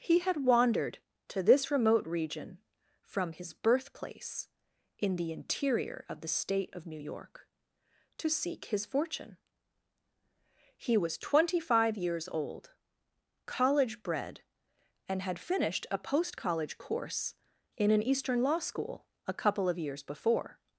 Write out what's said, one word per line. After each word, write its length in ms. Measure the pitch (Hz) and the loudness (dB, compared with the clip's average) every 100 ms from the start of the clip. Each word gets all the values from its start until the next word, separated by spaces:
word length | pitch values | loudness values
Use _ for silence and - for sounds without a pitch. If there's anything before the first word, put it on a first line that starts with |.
He 140 | - 339 | 4 2
had 280 | 370 339 | 4 2
wandered 520 | 254 240 247 196 135 - _ _ - | 4 6 6 2 -2 -6 _ _ -6
to 160 | 196 | 2
this 260 | 180 277 - | 8 8 6
remote 380 | 285 220 226 165 | 2 4 4 2
region 500 | 170 156 160 - - _ _ _ _ | -4 -2 -6 -10 -14 _ _ _ _
from 300 | _ 202 175 | _ -4 -4
his 200 | 160 180 | -6 -12
birthplace 920 | - 226 262 - - - - - - - _ _ _ _ _ | -2 2 2 0 -12 -12 -10 -12 -10 -12 _ _ _ _ _
in 180 | 196 | -2
the 160 | 175 165 | 0 -2
interior 760 | 156 - - 277 226 143 - - | -6 -6 -2 0 0 -2 -8 -10
of 120 | 151 | -8
the 60 | 160 | -4
State 460 | - - 196 - | -4 -2 -2 -2
of 140 | 180 160 | -8 -10
New 120 | 156 | -8
York, 500 | 147 120 - - _ _ _ _ _ _ _ - | -8 -10 -12 -20 _ _ _ _ _ _ _ -6
to 140 | 311 | -4
seek 360 | - 175 - - | -2 -4 -8 -4
his 200 | 202 - | -4 0
fortune. 500 | 277 330 - - 180 _ _ _ _ _ _ _ _ _ _ _ _ _ _ | -2 -2 -6 -10 -16 _ _ _ _ _ _ _ _ _ _ _ _ _ _
He 180 | - 226 | 2 2
was 220 | 170 - | 2 -4
twenty 420 | - 294 339 339 | 2 4 4 0
five 380 | - 226 226 214 | 2 2 4 0
years 320 | 175 170 - | -2 -2 -2
old, 400 | - 139 80 - _ _ _ _ _ _ _ - | -4 -4 -8 -14 _ _ _ _ _ _ _ -12
college 560 | - 262 285 247 214 | 0 2 4 2 -2
bred, 380 | - 151 90 - _ _ _ _ _ _ - | -4 -4 -4 -12 _ _ _ _ _ _ -6
and 160 | 190 | -4
had 160 | 185 175 | -2 -6
finished 480 | - 370 180 - - | -2 0 0 -2 -4
a 60 | 196 | -6
post 400 | - 294 339 - | 0 0 0 -4
college 400 | 202 165 151 - | -2 0 -2 -6
course 560 | - - 170 - - - _ _ _ - | -4 -4 -4 -6 -8 -12 _ _ _ -2
in 160 | 208 | 2
an 100 | 214 | 4
Eastern 400 | 214 269 - 240 | 2 0 0 0
law 180 | 262 320 | 2 0
school 460 | - - - - _ _ - | -2 -6 -6 -8 _ _ -8
a 60 | |
couple 340 | 185 208 202 185 | 2 2 2 0
of 100 | 175 | 0
years 240 | 147 139 | -4 -6
before. 580 | - 151 220 220 - - _ | -10 -2 0 0 -2 -14 _